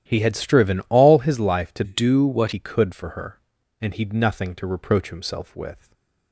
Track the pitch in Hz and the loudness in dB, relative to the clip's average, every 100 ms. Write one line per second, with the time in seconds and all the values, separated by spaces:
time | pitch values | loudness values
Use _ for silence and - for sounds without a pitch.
0 | _ 113 110 - - 139 98 95 - 120 | _ -2 -2 -4 2 4 4 -2 0 6
1 | 143 156 139 131 101 90 85 - 98 98 | 8 6 2 -2 -2 -2 -4 -6 -6 -2
2 | 120 135 139 117 110 104 - - 98 - | 2 2 0 0 -2 -4 -6 0 0 -2
3 | - - - - _ _ _ _ 110 104 | -12 -12 -14 -16 _ _ _ _ -8 -6
4 | 104 110 113 - 92 87 92 92 - 101 | -4 0 0 0 -8 -8 -6 -6 0 0
5 | - 85 - - - - - - _ _ | 0 -12 -10 -10 -12 -12 -12 -12 _ _
6 | _ _ _ | _ _ _